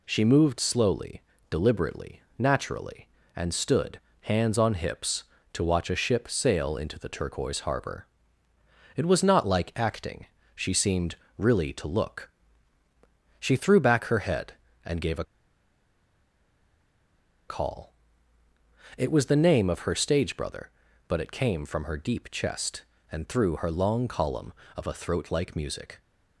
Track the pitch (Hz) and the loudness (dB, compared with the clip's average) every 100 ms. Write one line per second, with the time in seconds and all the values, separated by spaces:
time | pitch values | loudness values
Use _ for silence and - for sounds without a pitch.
0 | - - 110 143 156 123 - 123 104 67 | -2 2 6 6 6 2 -2 2 2 0
1 | 50 - _ _ _ 80 107 101 76 50 | -6 -14 _ _ _ 2 2 2 -2 -4
2 | 50 - _ - 127 139 - - - - | -14 -16 _ -2 0 0 -2 -8 -10 -14
3 | - _ _ - 85 - - 120 - - | -20 _ _ -6 -4 -4 2 2 2 -10
4 | _ _ - 107 113 107 113 95 85 - | _ _ -2 0 2 2 2 2 -4 -4
5 | - - - _ _ - 85 85 - 90 | -6 -6 -8 _ _ -4 2 2 0 -4
6 | - 120 - - 135 87 71 65 76 - | 0 0 0 0 2 2 0 -4 -8 -10
7 | 78 - 71 - 65 - - 64 - 50 | -12 -8 -8 -4 -6 -4 -4 -4 -6 -12
8 | - _ _ _ _ _ _ _ - - | -16 _ _ _ _ _ _ _ -10 -4
9 | 165 180 190 185 101 92 85 - 113 - | 2 4 6 4 4 0 0 -2 -4 -4
10 | - - - _ _ - - 95 104 92 | -12 -12 -18 _ _ -8 -2 0 2 2
11 | 85 - _ - 104 107 73 - 80 95 | 0 -6 _ 0 2 2 0 -6 -4 -4
12 | - - - _ _ _ _ _ _ _ | -4 -8 -18 _ _ _ _ _ _ _
13 | _ _ _ _ - 131 - 202 131 117 | _ _ _ _ 0 0 6 6 6 2
14 | - 113 95 71 - - _ _ 90 85 | 2 -2 0 -4 -6 -16 _ _ -6 -4
15 | 80 82 80 _ _ _ _ _ _ _ | -2 -4 -8 _ _ _ _ _ _ _
16 | _ _ _ _ _ _ _ _ _ _ | _ _ _ _ _ _ _ _ _ _
17 | _ _ _ _ _ - - - - _ | _ _ _ _ _ -4 -4 -6 -18 _
18 | _ _ _ _ _ _ _ _ - - | _ _ _ _ _ _ _ _ -20 -4
19 | - 151 127 147 175 139 92 85 - 90 | 2 2 4 4 6 6 4 0 -2 -2
20 | - 147 104 - 55 - - _ _ _ | 2 2 2 -4 -8 -8 -16 _ _ _
21 | _ 85 78 - 131 82 73 78 76 78 | _ -4 -4 -2 -2 -2 -4 -6 -6 -6
22 | - 120 - - - - - - _ _ | -4 -6 -6 -6 -6 -4 -8 -10 _ _
23 | _ 80 - 123 98 76 87 82 95 117 | _ -10 -4 0 2 0 -2 0 0 0
24 | 123 - 76 60 50 - - - - - | -2 0 -2 -2 -10 -16 -16 -10 -8 -8
25 | - 85 - 85 90 82 73 - - - | -2 -2 0 -4 -2 -6 -6 -8 -12 -20
26 | _ _ _ _ | _ _ _ _